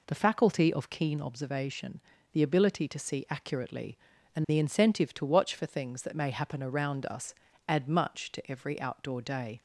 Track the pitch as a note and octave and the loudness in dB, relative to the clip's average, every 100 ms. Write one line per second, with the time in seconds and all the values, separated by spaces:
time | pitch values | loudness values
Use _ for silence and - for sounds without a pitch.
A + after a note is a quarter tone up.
0 | - D3+ G#3 A3 A3 - E3 D#3 - - | -6 2 2 6 4 6 4 2 -6 -4
1 | D#3 D3 C3+ A#2+ C3+ C#3 C3+ - - - | -2 -2 -6 -8 -6 -4 -4 -6 -10 -14
2 | _ _ _ D#3+ D3 F3 G3+ - D3+ D3 | _ _ _ 2 4 6 4 2 -4 -4
3 | - C#3 - D3 - C#3 A#2+ B2 A#2 A#2+ | -4 -6 -4 -6 -4 -4 -4 -8 -10 -14
4 | _ _ _ - D#3 D#3 D3+ - A3 G#3 | _ _ _ -4 2 2 2 6 4 6
5 | D#3 - C#3 E3+ - - D#3+ D3 B2+ B2 | 0 0 4 4 4 -4 -6 -6 -6 -8
6 | - D#3 C#3+ B2 D3 C#3+ C3 C#3+ C#3+ C#3 | -8 -4 -2 -2 -4 -4 -4 -2 -2 -2
7 | B2+ A#2 - - _ _ - D#3 C3 E3+ | -6 -8 -12 -16 _ _ -2 0 2 0
8 | D3+ - - - - C3 C#3+ D3 C3 - | 0 -4 -10 -10 -10 -8 -6 -6 -6 -6
9 | C#3+ B2 A#2 C3+ A#2 A#2+ | -6 -6 -4 -6 -6 -10